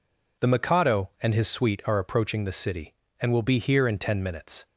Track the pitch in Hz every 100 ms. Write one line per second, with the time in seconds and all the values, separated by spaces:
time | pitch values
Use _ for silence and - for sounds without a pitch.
0 | _ _ _ _ 123 123 - 175 156 104
1 | 95 _ 117 110 110 - 120 101 - 104
2 | 95 117 110 107 98 - 104 87 76 _
3 | _ _ 120 117 113 127 - 139 127 104
4 | - 101 95 82 - - -